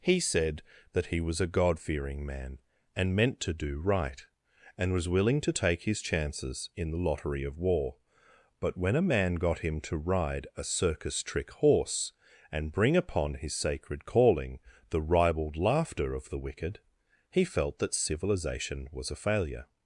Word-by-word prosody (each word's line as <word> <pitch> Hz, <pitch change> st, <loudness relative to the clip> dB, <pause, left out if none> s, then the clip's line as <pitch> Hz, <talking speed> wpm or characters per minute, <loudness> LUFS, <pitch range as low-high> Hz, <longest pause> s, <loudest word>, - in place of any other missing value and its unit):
He 180 Hz, 0 st, +5 dB
said 80 Hz, -, +1 dB, 0.3 s
that -, -, 0 dB
he 85 Hz, -1 st, -1 dB
was 80 Hz, 0 st, -2 dB
a 90 Hz, -3 st, 0 dB
God 90 Hz, -3 st, +4 dB
fearing 70 Hz, -3 st, -5 dB
man, 65 Hz, -1 st, -9 dB, 0.4 s
and 95 Hz, 0 st, +1 dB
meant 115 Hz, +6 st, +4 dB
to 95 Hz, -, -1 dB
do 75 Hz, -3 st, -5 dB
right, 80 Hz, -7 st, -1 dB, 0.5 s
and 90 Hz, 0 st, 0 dB
was 90 Hz, -1 st, 0 dB
willing 100 Hz, +10 st, +4 dB
to 170 Hz, -, +1 dB
take 85 Hz, -, +2 dB
his 105 Hz, -1 st, 0 dB
chances 70 Hz, -4 st, -3 dB
in 85 Hz, -2 st, -4 dB
the 85 Hz, +3 st, -3 dB
lottery 70 Hz, -4 st, -2 dB
of 70 Hz, +3 st, -7 dB
war, 90 Hz, 0 st, +1 dB, 0.6 s
but -, -, -2 dB
when 90 Hz, +7 st, +2 dB
a 170 Hz, +6 st, +4 dB
man 95 Hz, -, +3 dB
got 85 Hz, -1 st, 0 dB
him 80 Hz, -2 st, -2 dB
to 85 Hz, -, -4 dB
ride 80 Hz, -4 st, -1 dB
a -, -, -6 dB
circus -, -, 0 dB
trick -, -, -5 dB
horse, -, -, +3 dB, 0.4 s
and 75 Hz, 0 st, -4 dB
bring 115 Hz, -, +5 dB
upon 75 Hz, -, 0 dB
his -, -, -5 dB
sacred 75 Hz, 0 st, -3 dB
calling 65 Hz, -1 st, +4 dB, 0.3 s
the 80 Hz, -, 0 dB
ribald 80 Hz, -2 st, +3 dB
laughter 115 Hz, -, +1 dB
of 65 Hz, -, -9 dB
the 70 Hz, -, -5 dB
wicked, 65 Hz, 0 st, -7 dB, 0.5 s
he 185 Hz, 0 st, +4 dB
felt 70 Hz, -, -2 dB
that -, -, -1 dB
civilization 75 Hz, -5 st, -1 dB
was -, -, -6 dB
a -, -, -5 dB
failure. 95 Hz, -, -1 dB
85 Hz, 170 wpm, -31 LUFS, 75-95 Hz, 0.6 s, He